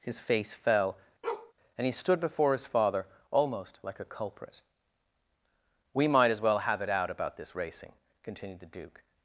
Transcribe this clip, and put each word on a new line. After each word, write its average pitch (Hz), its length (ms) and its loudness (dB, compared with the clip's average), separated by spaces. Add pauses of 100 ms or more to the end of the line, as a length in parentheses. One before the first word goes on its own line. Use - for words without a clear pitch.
His - 180 -8
face 110 360 0
fell, 101 420 2 (800)
and 123 80 -2
he 127 60 0
stood 180 280 0
before 151 320 0
his 127 140 -2
father 98 400 2 (240)
almost 127 520 -2
like 98 160 -10
a 101 60 -10
culprit. - 580 -12 (1300)
"We 143 140 2
might 131 240 6
as 104 100 -2
well 107 180 4
have 104 220 -2
it 98 80 -2
out 92 220 0
about 82 260 -6
this - 180 -12
racing," 85 380 -8 (300)
continued 98 360 -12
the 90 80 -18
Duke. - 360 -16 (220)